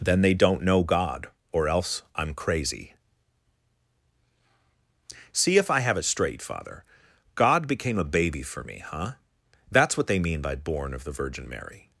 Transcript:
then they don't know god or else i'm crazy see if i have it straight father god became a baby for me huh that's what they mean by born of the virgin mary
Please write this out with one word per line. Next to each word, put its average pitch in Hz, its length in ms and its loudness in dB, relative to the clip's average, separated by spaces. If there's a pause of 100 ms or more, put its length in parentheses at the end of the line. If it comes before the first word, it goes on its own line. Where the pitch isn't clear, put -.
then 90 200 4
they 95 120 6
don't 92 300 4
know 92 200 4
god 85 440 0 (240)
or 78 180 2
else 85 320 -2 (140)
i'm 78 180 -4
crazy 71 640 -4 (2250)
see - 260 4
if 190 120 4
i 139 100 2
have 120 180 0
it 80 60 -4
straight - 380 -2
father - 420 -12 (520)
god 147 320 4
became 127 300 -2
a 90 60 0
baby 78 380 0
for 64 220 -10
me 50 160 -14
huh 87 340 -8 (560)
that's 139 260 4
what 147 120 0
they 98 120 2
mean 82 220 0
by 69 140 -2
born 71 380 -4
of 65 120 -10
the 73 60 -6
virgin 69 360 -8
mary - 420 -14 (100)